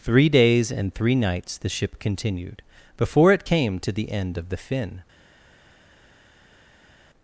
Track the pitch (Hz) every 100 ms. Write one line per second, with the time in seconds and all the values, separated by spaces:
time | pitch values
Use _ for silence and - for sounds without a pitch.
0 | - 120 156 143 117 120 113 127 98 -
1 | 110 131 101 90 - - 98 - 101 -
2 | 110 98 110 90 87 107 _ - _ -
3 | 117 147 175 196 - 170 120 92 - 104
4 | 107 104 92 87 87 92 - 135 95 92
5 | - _ _ _ _ _ _ _ _ _
6 | _ _ _ _ _ _ _ _ _ _
7 | _ _